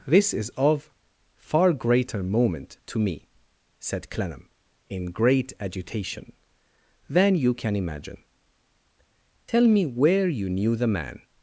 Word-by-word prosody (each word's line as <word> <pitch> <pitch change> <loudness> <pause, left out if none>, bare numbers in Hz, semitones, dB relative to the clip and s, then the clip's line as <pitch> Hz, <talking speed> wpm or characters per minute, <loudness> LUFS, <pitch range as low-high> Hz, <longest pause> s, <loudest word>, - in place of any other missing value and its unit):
'This 195 +8 +5
is 110 +1 -3
of 150 +2 +2 0.5
far 175 +3 +3
greater 120 -5 0
moment 95 - -1
to - - -6
me' 100 -9 -2 0.5
said - - -6
Clennam, - - -7 0.4
in 90 -2 -6
great 125 +8 +2
agitation, 95 +1 -7 0.8
'than 190 +5 +5
you 125 -7 +2
can 110 -4 -3
imagine. 85 -7 -6 1.2
Tell 235 +1 +4
me 210 -4 +5
where 160 +9 +3
you 105 - -3
knew 105 +5 0
the 120 +1 0
man. 90 - -3
120 Hz, 125 wpm, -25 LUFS, 100-155 Hz, 1.2 s, This